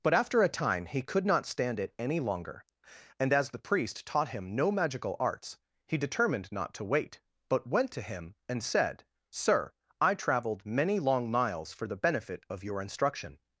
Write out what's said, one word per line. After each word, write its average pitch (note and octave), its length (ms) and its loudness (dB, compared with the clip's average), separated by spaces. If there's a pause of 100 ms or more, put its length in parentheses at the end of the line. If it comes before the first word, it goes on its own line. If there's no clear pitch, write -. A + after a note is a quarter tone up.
But D#3 120 4
after A#3 260 4
a F#3 80 6
time F#2 380 0
he C3+ 160 -2
could F#3+ 240 0
not E3+ 180 4
stand B2 340 -2
it F#2+ 200 -4
any C#3 200 0
longer; F2+ 460 -4 (540)
and C3+ 120 2
as C#3 200 4
the A#2 80 -10
priest - 480 -2
taught D3 220 0
him G2 260 -6
no D3+ 160 2
magical C#3+ 480 -2
arts - 400 -4 (280)
he D#3+ 100 -2
determined C#3 540 0
not G2 240 -4
to - 80 -8
wait, A#2 380 -2 (280)
but C3 180 2
went A3 240 0
to C3+ 100 -6
him F#2 320 -10 (160)
and B2 140 -2
said, - 420 0 (240)
"Sir, A#2+ 440 2 (260)
I F#3 160 4
travelled A#2 500 0
many D3+ 340 2
long C3 300 2
miles A2 420 0
for - 160 -6
the G2+ 80 -4
benefit G#2+ 540 -2
of F#2+ 140 -8
your G2+ 180 -4
instruction. G2 560 -2 (240)